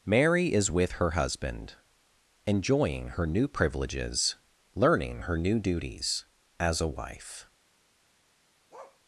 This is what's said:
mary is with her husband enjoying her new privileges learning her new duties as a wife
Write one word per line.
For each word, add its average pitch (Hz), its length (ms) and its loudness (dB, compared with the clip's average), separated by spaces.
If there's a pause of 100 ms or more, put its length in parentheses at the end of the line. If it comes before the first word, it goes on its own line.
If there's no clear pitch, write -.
mary 165 460 4
is 101 200 4
with 90 220 2
her 85 200 0
husband 65 600 -4 (720)
enjoying 123 640 0
her 90 160 -2
new 98 240 0
privileges 67 880 -2 (380)
learning 95 500 2
her 87 140 -2
new 92 220 2
duties 85 680 -4 (360)
as 85 200 0
a 82 80 0
wife - 600 -12 (1600)